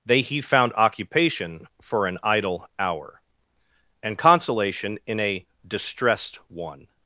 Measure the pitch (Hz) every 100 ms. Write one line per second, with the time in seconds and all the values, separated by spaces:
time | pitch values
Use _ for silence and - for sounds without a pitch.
0 | - 127 127 143 - 135 123 110 110 -
1 | 98 156 165 - 85 82 - _ - 110
2 | 95 92 107 107 98 87 - - 95 80
3 | 71 _ _ _ _ _ _ _ _ _
4 | 110 107 160 170 - 113 101 95 104 107
5 | - 110 104 95 _ _ 92 104 - -
6 | 123 104 - - _ 82 82 71 - _